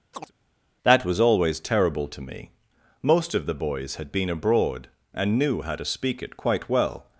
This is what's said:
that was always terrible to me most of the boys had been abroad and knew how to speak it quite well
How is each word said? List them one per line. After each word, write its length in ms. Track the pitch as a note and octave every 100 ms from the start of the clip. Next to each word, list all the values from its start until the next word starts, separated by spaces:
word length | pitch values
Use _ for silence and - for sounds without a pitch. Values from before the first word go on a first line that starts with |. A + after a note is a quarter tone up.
| _ - - _ _ _ _ _
that 220 | - B2+
was 160 | A2 F2+
always 380 | A#2 G#2 E2 D2+
terrible 480 | - A2 F2+ D#2 D2
to 120 | -
me 300 | C2 - - _ _ _ _ _
most 320 | C3+ E3+ E3
of 100 | G2+
the 80 | D2+
boys 440 | D2 D#2 C2+ C#2 -
had 140 | D2
been 200 | G2 F#2
abroad 580 | E2 G#2 A#2 D#2+ C2 - _ _
and 240 | - G2+ A2+
knew 240 | D3 F#2+
how 140 | D#2
to 100 | D2+
speak 380 | - - C3 -
it 140 | - -
quite 340 | A#2+ G#2 -
well 360 | B2+ F#2 - -